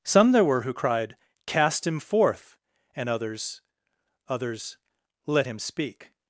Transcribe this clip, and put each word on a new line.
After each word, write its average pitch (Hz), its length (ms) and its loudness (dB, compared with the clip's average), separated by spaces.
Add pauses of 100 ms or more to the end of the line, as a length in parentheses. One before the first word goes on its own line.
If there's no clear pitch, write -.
Some 226 280 6
there 233 140 6
were 131 180 2
who 127 100 -4
cried, 113 460 -2 (280)
"Cast 151 400 0
him 160 140 -4
forth!" 185 560 0 (400)
And 120 140 -6
others 110 500 -6 (720)
others, 120 480 -8 (480)
"Let 147 220 0
him 113 120 -10
speak." - 540 -10 (180)